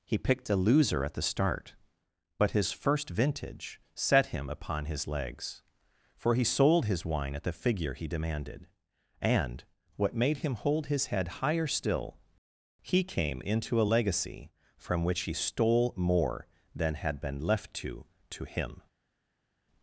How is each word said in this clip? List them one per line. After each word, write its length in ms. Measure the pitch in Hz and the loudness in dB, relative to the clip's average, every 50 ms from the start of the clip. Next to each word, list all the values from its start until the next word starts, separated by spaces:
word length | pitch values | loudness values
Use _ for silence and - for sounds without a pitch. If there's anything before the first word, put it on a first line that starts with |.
| _ | _
He 120 | _ 110 | _ -2
picked 320 | 101 - - 131 - - - | 0 2 0 0 0 2 0
a 60 | 104 | 2
loser 500 | 95 92 104 131 156 143 107 87 69 67 | 4 6 6 6 6 4 4 2 0 -2
at 80 | 71 - | -2 -2
the 80 | - | -4
start, 540 | - - - - 98 95 73 50 - - - - _ _ _ _ _ _ _ _ _ _ _ | -4 -4 0 0 0 0 0 -2 -6 -16 -20 -20 _ _ _ _ _ _ _ _ _ _ _
but 140 | _ 104 101 | _ 0 2
his 200 | - 107 95 - | 4 0 0 0
first 380 | - - - 143 147 147 - - | -4 -2 0 0 0 0 -2 -4
vintage 720 | 87 98 123 151 147 - - 60 - - - - - - _ _ _ | 0 0 2 2 0 -2 -8 -10 -10 -12 -14 -16 -16 -20 _ _ _
set 320 | - - - 139 135 131 | -6 0 4 4 4 4
him 220 | - - 71 69 67 | 2 -4 -4 -4 -4
upon 360 | 71 - - - 85 76 73 | -6 -6 -4 -4 -4 -2 -2
his 220 | 73 78 71 - | -4 -4 -4 -4
legs, 540 | 76 73 71 65 60 60 - - - - - _ _ _ _ _ _ _ _ _ _ _ | -4 -2 -2 -4 -4 -8 -10 -12 -12 -12 -14 _ _ _ _ _ _ _ _ _ _ _
for 200 | _ - 117 117 | _ 0 2 2
he 80 | 123 120 | 4 2
sold 420 | - - - 135 151 165 175 127 | 0 4 4 6 6 6 4 2
his 200 | 104 98 82 - | 2 0 0 0
wine 300 | 82 78 73 71 69 69 | -2 -2 -2 -2 -2 -4
at 80 | 73 - | -4 -4
the 100 | 90 80 | -4 -6
figure 400 | - - 123 110 92 82 69 65 | 0 -2 -2 0 0 -2 -4 -4
he 140 | - 82 | -4 -6
demanded, 600 | 76 82 78 80 80 78 73 69 - 53 - 87 - _ _ _ _ _ _ _ _ _ _ | -4 -2 -2 -2 -2 -2 -4 -4 -6 -10 -12 -16 -20 _ _ _ _ _ _ _ _ _ _
and, 420 | - 107 123 104 73 60 60 - - _ _ _ _ _ _ | 0 2 2 2 0 -2 -6 -10 -12 _ _ _ _ _ _
what 200 | - 101 98 - | 0 0 0 2
made 220 | 113 120 143 156 | 2 0 0 0
him 180 | 151 - 143 127 | 0 -2 -2 -2
hold 320 | 104 - 143 151 160 151 | 0 0 0 0 0 0
his 200 | - 147 135 - | -2 -2 -2 0
head 200 | - 120 98 90 | 0 0 0 0
higher 400 | 85 - - - 143 160 165 165 | -2 -4 -2 -2 0 0 0 -2
still, 500 | 147 - - - 107 90 67 57 52 - - - _ _ _ _ _ _ _ _ _ _ _ | -2 -4 -2 0 0 0 0 -2 -6 -10 -14 -20 _ _ _ _ _ _ _ _ _ _ _
he 220 | _ - - 185 185 | _ 2 2 2 2
came 380 | 185 - 95 80 73 67 65 - | 2 0 0 0 0 0 -2 -2
into 380 | 92 107 113 - - 117 113 | 0 0 0 0 0 2 2
a 40 | 110 | 4
legacy 680 | 101 113 120 110 101 92 - - - 52 52 67 - _ _ _ _ _ | 4 4 2 2 2 0 -2 -4 -6 -8 -12 -14 -18 _ _ _ _ _
from 260 | _ - - 87 85 85 | _ -4 -2 0 2 2
which 180 | 87 90 - | 2 0 0
he 120 | - - 80 | -2 -4 -4
stole 600 | - - - _ - 117 113 117 120 120 123 - | -4 -6 -6 _ 0 2 4 4 4 2 0 0
more 500 | 92 90 87 90 87 76 64 57 53 - _ _ _ _ _ _ | 0 0 2 4 4 2 2 -2 -6 -10 _ _ _ _ _ _
than 200 | 73 82 80 78 | -2 -2 -2 -2
had 260 | 73 - 78 73 69 | -2 -4 -4 -4 -2
been 220 | 76 69 69 69 | -4 -6 -4 -2
left 320 | 76 90 110 104 - - - | 0 0 0 0 -2 -10 -12
to 320 | - - 67 58 58 - _ _ _ _ _ | -8 -8 -8 -8 -10 -14 _ _ _ _ _
to 160 | - - 80 | -10 -10 -10
him. 360 | - - - 71 57 - - - _ _ _ _ _ _ _ _ _ _ _ _ _ _ _ _ _ _ _ | -6 -4 -4 -4 -4 -8 -16 -20 _ _ _ _ _ _ _ _ _ _ _ _ _ _ _ _ _ _ _